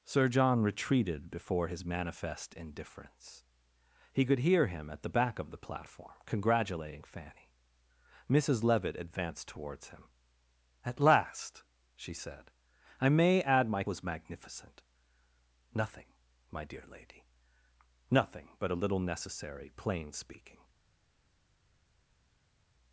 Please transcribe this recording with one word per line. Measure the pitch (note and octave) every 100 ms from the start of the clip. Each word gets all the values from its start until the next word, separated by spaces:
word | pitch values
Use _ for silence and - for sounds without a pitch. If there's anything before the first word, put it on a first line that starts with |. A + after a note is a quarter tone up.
Sir | - C#3 C3
John | B2+ C3 A#2+
retreated | G#2 - - C3+ F#2 D2+ D#2+
before | F2 - F2+ E2+
his | F2
manifest | F2 F2 F2 - D#2+ D2+ -
indifference. | D#2+ D#2 D2+ - - - _ - - _ _ _ _ _ _ _
He | -
could | B2+ C3+
hear | D3 F#3 A2
him | E2 D2+
at | D2+
the | E2+
back | A#2 B2 -
of | D2+
the | -
platform, | - - - - - -
congratulating | - G#2 G#2 A#2 G#2+ F2 D#2 D2
Fanny. | - - D2+ - _ _ _ _ _ _ _ - -
Missus | C#3 D3 A#2+
Levitt | A2+ A#2 F#2
advanced | D#2 E2+ - E2+ D2+ -
towards | - D2 C#2 -
him. | C#2+ - _ _ _ _ _ _ _
"At | B2 B2
last," | C#3+ C3+ F#2 - - - _ _ _
she | _ -
said, | E2 D#2+ C#2 - _ _ _ _ -
"I | C3+
may | D#3 F3 F#3
add | C#3 C3 A#2
my | G2+ G2
was | F2+
magnificent." | F#2 E2 - - - - - - _ _ _ _ _ _ _ _ _
"Nothing, | A2 A2 - - _ _ _ _
my | D#2+
dear | D2+ - -
lady, | - - - _ _ _ _ _ _ _ _ _
nothing | C3 G#2+ - - -
but | F#2+
a | F2
little | G2 F#2+
necessary | F2+ E2 - - D2+ C#2 C#2
plain | - A2 F2+ D2+
speaking." | - - - - - _ _ _ _ _ _ _ _ _ _ _ _ _ _ _ _ _ _ _ _ _ _ _